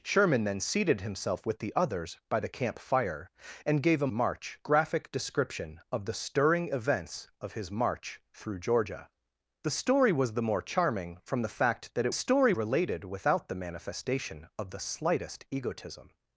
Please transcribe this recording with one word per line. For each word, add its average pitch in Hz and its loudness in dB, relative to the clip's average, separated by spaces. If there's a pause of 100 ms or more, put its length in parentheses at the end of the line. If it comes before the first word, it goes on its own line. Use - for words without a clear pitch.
Sherman 156 4
then 98 0
seated 165 2
himself 98 -4
with 110 -2
the 107 -4
others 107 0
by 113 0
the - -4
camp - -4
fire, 95 -2 (380)
and 151 2
gave 160 4
a 143 2
march 107 -2
graphic 156 2
description 85 -4 (120)
of 101 -2
the 104 -4
stirring 160 2
events 113 -2 (120)
of 104 -8
his 98 -6
march 104 -2 (140)
through 101 -6
Georgia. 101 0 (540)
The 160 -2
story 254 4
was 131 2
the 113 0
more 107 2
charming 101 -2
from 127 -2
the 110 -4
fact - 0
that 120 0
it 113 0
story 262 4
related 113 0
without 98 0
the 92 -4
manifestation 87 -6
of 98 -6
the 98 -8
slightest - -4
egotism. 110 -6 (220)